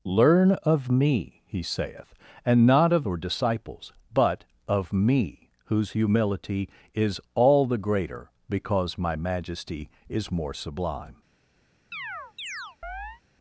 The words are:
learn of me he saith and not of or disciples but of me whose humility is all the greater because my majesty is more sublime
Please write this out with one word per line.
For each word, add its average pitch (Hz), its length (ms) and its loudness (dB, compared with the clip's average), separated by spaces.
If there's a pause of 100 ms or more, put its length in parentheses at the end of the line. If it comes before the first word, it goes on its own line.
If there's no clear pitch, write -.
learn 156 500 4 (100)
of 147 260 0
me 123 560 0
he 90 160 -6
saith - 540 -8 (300)
and 120 200 6
not 147 260 6
of 165 140 0
or 95 100 -2
disciples 90 800 -6 (200)
but 98 300 2 (240)
of 98 240 0
me 101 560 0 (200)
whose 107 240 0
humility 104 800 0 (240)
is 107 280 -2 (120)
all 139 320 4
the 123 120 -2
greater 92 520 -4 (200)
because 95 480 -2
my 85 180 -2
majesty 85 760 -6 (200)
is 90 220 -4
more 78 220 -4
sublime 78 640 -8 (2250)